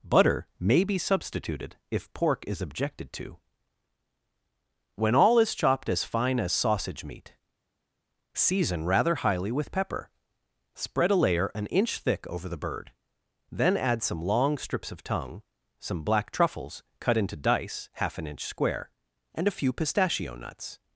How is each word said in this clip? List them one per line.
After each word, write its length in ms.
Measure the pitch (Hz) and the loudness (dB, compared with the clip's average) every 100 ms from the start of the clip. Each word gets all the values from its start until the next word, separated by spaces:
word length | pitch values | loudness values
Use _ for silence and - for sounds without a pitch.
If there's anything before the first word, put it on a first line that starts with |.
(Butter 440 | - 151 170 67 - _ | 6 6 6 2 -4 _
may 240 | 92 139 | 4 4
be 140 | 190 196 | 4 -2
substituted 760 | - 95 - 90 - 71 - - _ | 0 0 0 -6 -4 -6 -6 -10 _
if 200 | 107 - | -6 -4
pork 300 | - 165 135 - | -2 0 0 -4
is 140 | 101 | -4
objected 520 | 82 - 143 - 67 | -4 -4 -4 -4 -10
to). 240 | - - - _ _ _ _ _ _ _ _ _ _ _ _ _ _ _ | -8 -10 -12 _ _ _ _ _ _ _ _ _ _ _ _ _ _ _
When 200 | - 107 | 0 4
all 240 | 123 202 240 | 6 6 6
is 160 | 220 | 4
chopped 340 | - 143 135 - | 2 2 2 0
as 140 | 90 | -2
fine 360 | - 113 127 127 | -2 0 0 0
as 140 | 90 | 0
sausage 500 | - 117 107 - 76 | 0 2 0 -2 -8
meat, 300 | 76 62 - _ _ _ _ _ _ _ _ _ _ | -10 -12 -16 _ _ _ _ _ _ _ _ _ _
season 520 | - - 196 127 85 82 | -4 0 0 0 0 2
rather 300 | 98 143 160 | 4 4 2
highly 360 | 113 92 98 | 0 0 0
with 200 | 127 151 | -2 -2
pepper. 380 | 190 190 - - _ _ _ _ _ _ | -4 -2 -6 -8 _ _ _ _ _ _
Spread 380 | - - - 175 | -12 -6 0 4
a 40 | 196 | 4
layer 340 | 113 85 95 | 4 4 2
an 120 | 107 104 | -2 0
inch 320 | 175 226 - | 2 0 -2
thick 280 | - 95 - | -2 -2 -4
over 220 | 87 87 | -6 -4
the 100 | 80 | -4
bird; 340 | 82 58 - _ _ _ _ _ _ | -4 -6 -10 _ _ _ _ _ _
then 240 | 95 143 196 | 0 0 2
add 260 | 127 117 | 0 0
some 200 | - 85 | -2 -2
long 340 | 87 110 139 147 | 0 2 2 0
strips 340 | - 123 - | -4 -6 -6
of 140 | 87 | -12
tongue, 380 | - 101 67 95 _ _ _ _ | -4 -4 -4 -12 _ _ _ _
some 240 | - 90 | -6 -4
black 280 | 78 107 - | 2 0 0
truffles 520 | - 85 - 69 - _ _ | 0 0 0 -10 -12 _ _
cut 160 | - 113 | 0 2
into 200 | 98 76 | 2 0
dice 520 | 113 110 87 - - | 0 0 -2 -10 -14
half 240 | - 90 - | -4 -4 -2
an 80 | 78 | -8
inch 180 | 73 | -6
square, 460 | - - 131 60 - _ _ _ _ | -10 -2 -2 -2 -8 _ _ _ _
and 120 | - 190 | -2 -2
a 120 | - | 0
few 140 | 131 | -2
pistachio 640 | - 156 - 185 - 73 | 0 -2 2 0 0 -4
nuts. 440 | 60 57 - - - _ | -8 -12 -12 -16 -16 _